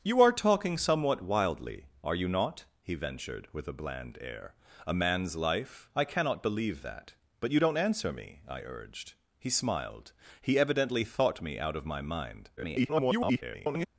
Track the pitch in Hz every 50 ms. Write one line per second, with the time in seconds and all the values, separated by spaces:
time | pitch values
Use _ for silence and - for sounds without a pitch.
0 | _ 196 240 254 247 240 240 240 - 214 202 196 - 180 170 160 - - 156 156
1 | 151 139 135 - 92 90 101 107 98 87 73 - 60 58 53 50 - - _ -
2 | - 76 85 90 90 90 92 92 107 147 165 - - _ _ _ _ - 87 73
3 | 76 71 65 64 - - 60 52 50 - - 76 69 - 69 67 76 73 65 65
4 | 64 60 - - - 64 58 55 50 - - _ _ - - - - - 87 90
5 | 90 90 90 92 92 87 80 82 80 80 82 101 131 - - - - _ _ 147
6 | 147 - - 185 156 143 - - - 110 107 107 113 107 87 71 - 60 53 -
7 | - - - _ _ _ _ _ - 123 143 151 165 160 151 156 180 214 208 -
8 | - 87 71 58 50 50 - - - 67 65 65 - 64 64 58 53 52 - -
9 | - - - _ _ _ _ _ - 131 - - 131 120 95 73 62 53 53 55
10 | - - _ _ - - - - - 127 135 135 143 139 143 139 135 123 123 117
11 | 110 - - - 135 110 - - 85 78 67 55 71 78 76 78 69 78 76 71
12 | 71 76 85 82 67 58 53 53 - - _ - - 80 - 131 123 - 147 156
13 | 131 127 160 240 - 101 123 - - 120 113 - - 147 139 165 170 _ _